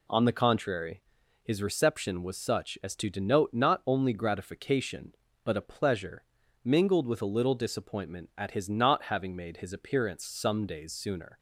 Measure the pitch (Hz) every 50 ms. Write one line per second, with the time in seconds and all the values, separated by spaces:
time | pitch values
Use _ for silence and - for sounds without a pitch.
0 | _ - - 113 117 120 110 - 123 120 113 104 - 104 92 85 82 82 82 -
1 | _ _ _ _ _ _ _ _ _ - 110 95 101 101 - - 156 156 - -
2 | - 107 92 90 87 92 92 - - - 117 95 80 - - - - 98 - -
3 | - 104 - 101 98 101 131 156 147 - - 117 131 156 185 - _ - 131 135
4 | 135 127 113 98 110 110 101 95 - - 85 _ - - 139 135 - - - -
5 | - - _ _ _ _ _ _ _ 117 104 101 - - - - 156 143 123 95
6 | 92 85 - - _ _ _ _ _ _ _ _ _ 120 135 165 190 196 190 175
7 | 139 117 113 - 113 98 101 113 123 131 131 117 120 104 - 107 - - - 104
8 | 92 78 87 87 82 - _ - 101 101 - 110 92 95 104 110 120 131 147 -
9 | - - 107 95 92 95 90 90 87 85 82 - - 92 98 92 - - - 135
10 | 117 101 85 - - - - - - 113 104 107 104 90 85 76 76 82 - -
11 | - 107 98 85 76 - - _